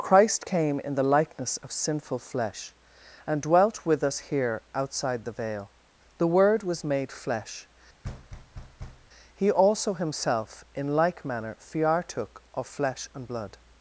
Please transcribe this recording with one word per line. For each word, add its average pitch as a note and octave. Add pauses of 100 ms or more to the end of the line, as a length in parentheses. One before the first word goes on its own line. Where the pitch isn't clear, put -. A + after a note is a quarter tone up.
Christ G3+
came D3+
in C#3+
the C3+
likeness C#3
of -
sinful D3
flesh, - (540)
and D3+
dwelt F3
with D#3
us C#3 (120)
here B2 (120)
outside C3
the A#2
veil. G#2+ (480)
The E3+
Word G3
was F3
made C#3
flesh. - (1700)
He G3+
also G3
Himself D3 (140)
in C#3+
like E3+
manner A2
fiartook D#3 (120)
of C3
flesh C3+
and B2+
blood. A2+ (240)